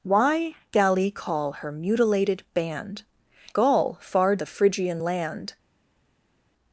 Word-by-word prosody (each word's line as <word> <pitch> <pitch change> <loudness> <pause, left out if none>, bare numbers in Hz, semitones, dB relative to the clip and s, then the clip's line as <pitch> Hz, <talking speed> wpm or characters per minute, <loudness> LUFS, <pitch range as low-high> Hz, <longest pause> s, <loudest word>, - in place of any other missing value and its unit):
Why 295 - +2 0.2
Galli 195 -1 +3
call 150 -8 -4
her 150 +1 -9
mutilated 195 +3 +1
band, 175 +5 -4 0.5
Gaul - - +3
far 190 +1 +2
the - - -5
Phrygian 185 -4 0
land 170 -1 -4
190 Hz, 100 wpm, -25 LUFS, 170-205 Hz, 0.5 s, Galli